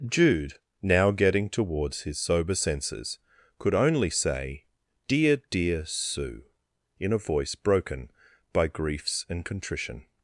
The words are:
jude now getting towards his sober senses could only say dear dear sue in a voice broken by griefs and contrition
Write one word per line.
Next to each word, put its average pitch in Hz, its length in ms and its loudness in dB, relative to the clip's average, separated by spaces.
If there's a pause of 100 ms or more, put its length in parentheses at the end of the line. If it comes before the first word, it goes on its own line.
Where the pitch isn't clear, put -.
jude 113 500 2 (260)
now 95 300 6
getting 101 380 2
towards 76 520 -2
his 76 180 -8
sober 85 360 0
senses - 640 -4 (380)
could - 160 0
only 123 360 4
say 67 560 -4 (420)
dear 147 420 4
dear 85 360 0
sue 62 580 -8 (560)
in 95 120 -2
a 113 60 2
voice 73 380 -2
broken 85 540 0 (440)
by 85 140 4
griefs - 600 -4
and 87 160 -6
contrition - 640 -8 (180)